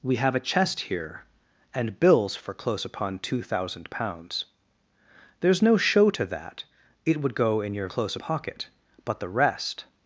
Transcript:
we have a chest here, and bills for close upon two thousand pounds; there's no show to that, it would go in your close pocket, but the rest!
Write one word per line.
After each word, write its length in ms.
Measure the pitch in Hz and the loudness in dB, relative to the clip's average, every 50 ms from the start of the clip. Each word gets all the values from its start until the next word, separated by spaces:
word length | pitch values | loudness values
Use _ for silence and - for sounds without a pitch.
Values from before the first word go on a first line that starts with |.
| - | 0
we 120 | 127 127 | 0 0
have 180 | 110 131 135 127 | 2 2 0 0
a 60 | 127 | 0
chest 420 | - - - 185 190 - - - | -4 0 2 2 2 2 -2 -6
here, 440 | - - 95 87 82 - - - - _ _ _ _ _ _ _ _ _ - | -6 -6 -6 -6 -6 -8 -14 -16 -20 _ _ _ _ _ _ _ _ _ -4
and 240 | 131 120 113 98 - | -4 -4 -4 -2 4
bills 360 | 160 185 170 120 104 98 - | 6 8 8 8 6 0 -4
for 200 | - - - 98 | -8 -10 -12 -12
close 300 | - - 123 107 95 - | -6 -4 -4 -4 -4 -6
upon 340 | - - - 104 98 95 95 | -10 -6 -4 -4 -4 -4 -8
two 240 | - - 131 123 113 | -6 -4 -4 -4 -2
thousand 440 | - 110 92 92 92 - 87 85 - | -2 -4 -4 -4 -4 -8 -12 -14 -12
pounds; 540 | - - 120 104 87 82 85 85 - - - _ _ _ _ _ _ _ _ _ _ _ _ _ _ - - - _ _ | -6 -6 -6 -6 -6 -10 -12 -8 -8 -8 -8 _ _ _ _ _ _ _ _ _ _ _ _ _ _ -20 -20 -20 _ _
there's 200 | - 180 185 180 | 2 2 4 6
no 160 | 214 226 226 | 6 6 6
show 320 | 190 - - - 208 208 208 | 6 4 4 6 6 6 6
to 160 | - - 110 | 4 0 -4
that, 380 | 90 92 76 80 - - - - _ _ _ _ _ _ _ _ | -4 -4 -10 -10 -14 -16 -16 -20 _ _ _ _ _ _ _ _
it 160 | 160 156 151 | -2 0 0
would 140 | 147 131 117 | 0 -4 0
go 260 | - 120 113 107 110 | 2 2 2 2 0
in 140 | 104 104 101 | 0 -2 -4
your 120 | 101 98 | -4 -6
close 300 | 90 - - 110 98 - 101 | -4 -2 -2 -2 -2 -4 -8
pocket, 500 | - - 160 151 - - - - - - _ _ _ _ _ - _ | -4 -4 -4 -4 -4 -8 -10 -10 -16 -16 _ _ _ _ _ -12 _
but 160 | 107 107 - | -6 -4 -4
the 80 | 101 90 | -4 -4
rest! 560 | 95 120 143 127 95 - - - - - - _ _ _ _ | 2 2 2 2 2 -2 -10 -10 -10 -12 -16 _ _ _ _